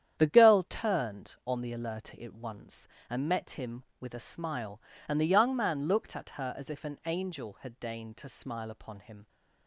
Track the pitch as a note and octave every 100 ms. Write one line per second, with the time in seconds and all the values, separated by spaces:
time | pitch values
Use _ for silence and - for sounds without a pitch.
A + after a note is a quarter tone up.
0 | _ _ D#3 A#3 A3+ G3+ F3 - A3 F3+
1 | A#2 G2+ - - - B2 B2 A#2 A#2 A2
2 | - - A#2 A2+ A#2 G#2+ A2+ - - -
3 | - B2+ D3 E3+ - - B2 A#2+ - _
4 | B2 A#2+ - - E3 C#3 G#2+ G2+ - -
5 | - D3+ D#3+ F#3+ B3 B3+ G3+ D3 D3 G#3
6 | - G3 - - C3 - C3+ D3+ D3+ D3
7 | E3 E3+ F#3 D#3+ A2+ - B2+ A#2 A#2 A2+
8 | A2+ A2 C3 - B2+ A#2 A2 A2 - G2+
9 | - G#2 G#2 _ _ _